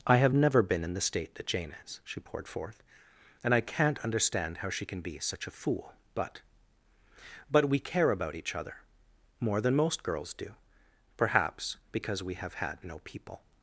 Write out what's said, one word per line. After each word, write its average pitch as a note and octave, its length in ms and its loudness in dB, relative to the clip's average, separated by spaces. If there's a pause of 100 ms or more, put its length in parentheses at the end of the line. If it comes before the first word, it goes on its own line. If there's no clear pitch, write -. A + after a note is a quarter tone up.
"I B2 100 8
have C3 180 6
never C#3 300 6
been E2+ 220 0
in F2 80 -4
the F#2 80 -2
state - 340 -4
that - 120 -10
Jane E2 280 -4 (100)
is," - 200 -14
she - 160 -10
poured - 260 -10
forth. - 360 -8 (600)
"And A#2+ 100 4
I A#2 80 6
can't D3 380 2
understand G2 600 -2
how F#2+ 100 -6
she - 160 -4
can F2+ 160 -8
be E2 180 -8
such - 280 -6
a - 40 -8
fool, - 420 -4 (220)
but - 260 -4 (1080)
but C#3+ 180 6
we C#3 100 4
care E3 320 2
about F2 240 -2
each - 200 -6
other - 220 -8 (640)
more G#2+ 200 2
than B2+ 140 2
most D#3 280 0
girls D#2+ 300 -4
do - 220 -12 (600)
perhaps - 600 0 (140)
because G#2 320 -4
we F2+ 120 -4
have F2 200 -10
had - 280 -6
no D#2+ 220 -10
people. - 380 -14 (200)